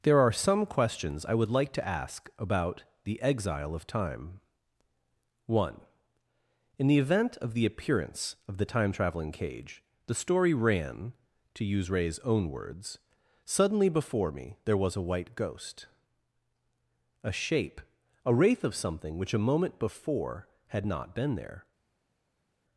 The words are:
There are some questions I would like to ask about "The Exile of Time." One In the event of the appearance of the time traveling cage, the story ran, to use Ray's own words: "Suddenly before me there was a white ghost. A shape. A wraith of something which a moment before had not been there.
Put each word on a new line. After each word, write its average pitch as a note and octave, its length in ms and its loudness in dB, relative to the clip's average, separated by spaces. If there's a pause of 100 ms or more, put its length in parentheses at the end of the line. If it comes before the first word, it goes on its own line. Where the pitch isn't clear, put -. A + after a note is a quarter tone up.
There D3 160 8
are B2 120 6
some G3+ 340 2
questions E2+ 600 -2
I A2 80 2
would A2+ 160 2
like C#3 220 0
to - 140 -4
ask - 400 -6 (120)
about F2+ 460 -2 (180)
"The G#2 180 -6
Exile F2+ 540 -2
of D#2+ 100 -8
Time." E2+ 540 -6 (1040)
One G2 360 0 (1000)
In C3+ 80 4
the C#3+ 100 8
event F3+ 400 2
of A#2 160 -6
the A#2 140 2
appearance - 680 -2 (100)
of G2 100 -8
the G2+ 80 2
time G#2 280 0
traveling E2+ 380 -2
cage, C2 520 -10 (240)
the A#2 80 0
story F3+ 400 4
ran, F#2+ 580 0 (400)
to - 100 -6
use G2+ 280 0
Ray's F2 280 2
own G#2+ 300 2
words: C2+ 480 -10 (480)
"Suddenly G3+ 440 4
before B2 420 0
me C2+ 340 -12
there G#2 160 4
was F#2 140 0
a F#2 120 -2
white F2+ 280 -4
ghost. - 500 -8 (1400)
A G#2+ 100 -4
shape. - 480 -2 (460)
A B2 80 4
wraith F#3+ 300 4
of B2 100 -2
something D#2+ 460 -6
which F#2+ 160 -2
a G#2+ 120 2
moment D#3+ 300 0
before G2+ 680 -4 (220)
had G#2 180 -4
not F2 280 -4
been C3 220 -2
there. D2 300 -12 (1120)